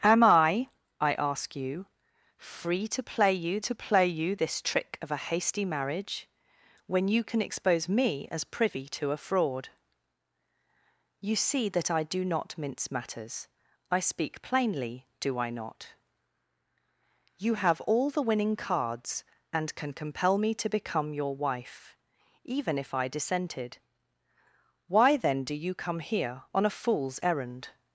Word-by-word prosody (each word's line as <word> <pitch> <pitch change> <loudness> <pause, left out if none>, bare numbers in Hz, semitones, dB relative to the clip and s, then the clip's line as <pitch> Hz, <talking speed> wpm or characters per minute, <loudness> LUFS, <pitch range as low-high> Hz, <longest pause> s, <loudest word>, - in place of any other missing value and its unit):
Am 225 +2 +9
I, 185 +2 +8 0.3
I 150 -1 +4
ask 145 -1 -2
you, 140 +7 -5 0.5
free 175 +5 -3
to 255 +4 -2
play 205 -4 +4
you 180 +2 -1
to 235 +3 -2
play 195 -5 +4
you 170 +2 -1
this 160 -5 -1
trick - - -1
of 165 - -9
a 150 +2 -4
hasty 180 +4 +1
marriage, 155 +3 -3 0.6
when 185 +1 +1
you 225 +3 +3
can 225 +2 -1
expose 175 -5 +1
me 210 - +1
as 160 -1 -2
privy 205 - -1
to 145 -1 -2
a - - 0
fraud? 140 -6 -1 1.5
You 210 +2 0
see 230 -1 +2
that 175 -2 0
I 160 -2 +2
do 185 +4 -2
not 165 -1 -3
mince 140 -3 -4
matters; 115 -3 -6 0.4
I 180 +1 +3
speak 165 -4 -1
plainly, 135 - -1
do 135 -3 -2
I 120 -1 0
not? 115 -2 -10 1.4
You 225 +5 +1
have 180 -6 +3
all 245 +6 +3
the 285 -4 -1
winning 215 -1 +3
cards, 120 - -2 0.3
and 155 -1 -1
can 145 -2 -6
compel 165 +6 +1
me 215 +2 +1
to 215 - -1
become 155 -8 -1
your 140 -1 -2
wife, 135 -3 -5 0.5
even 250 - -2
if 140 -1 -7
I 130 -1 +1
dissented. 150 -3 -3 1.1
Why, 235 +10 +7
then, 135 - +1
do 150 - -4
you 175 +5 -3
come 170 -2 -4
here 135 - -2
on 195 +2 +4
a 210 - -1
fool's 135 - -1
errand?" 130 -8 -2
170 Hz, 150 wpm, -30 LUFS, 140-210 Hz, 1.5 s, Am